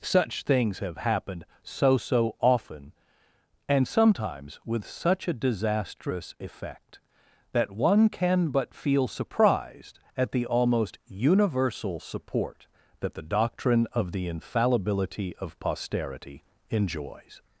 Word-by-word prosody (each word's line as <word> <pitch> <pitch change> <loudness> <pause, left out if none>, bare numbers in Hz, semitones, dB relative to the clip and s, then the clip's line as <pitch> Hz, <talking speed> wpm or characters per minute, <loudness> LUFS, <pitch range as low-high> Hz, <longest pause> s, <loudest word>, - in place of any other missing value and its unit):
Such 185 - +1
things 120 -8 +2
have 90 -5 -6
happened 95 -7 -2 0.2
so 130 -1 +3
so 115 -3 0
often, 105 - +1 0.8
and 135 -3 +4
sometimes 110 - +2
with 115 -2 -2
such 185 - -1
a 170 - +1
disastrous 110 - -3
effect, - - -12 0.5
that - - +1
one 200 - +5
can 180 -3 +1
but 135 -1 -1
feel 140 -2 +1
surprised - - 0 0.2
at 130 0 0
the 125 -2 0
almost 120 -3 +1
universal 130 - +1
support - - -6 0.3
that - - -3
the - - -9
doctrine 115 - +1
of 110 -7 -1
the 90 -2 -3
infallibility 100 0 -1
of - - -9
posterity 70 +1 -5 0.3
enjoys. 90 -9 -4
115 Hz, 115 wpm, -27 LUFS, 95-130 Hz, 0.8 s, one